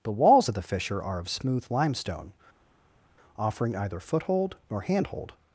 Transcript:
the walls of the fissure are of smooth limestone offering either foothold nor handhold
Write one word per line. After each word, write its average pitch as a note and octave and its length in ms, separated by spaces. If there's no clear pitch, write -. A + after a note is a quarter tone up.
the - 80
walls F#3 380
of G2+ 60
the G2 80
fissure F#2+ 400
are F#2 180
of F2 80
smooth C3 420
limestone A#2+ 600
offering A2 380
either F#2+ 240
foothold F#3+ 560
nor G2+ 120
handhold - 520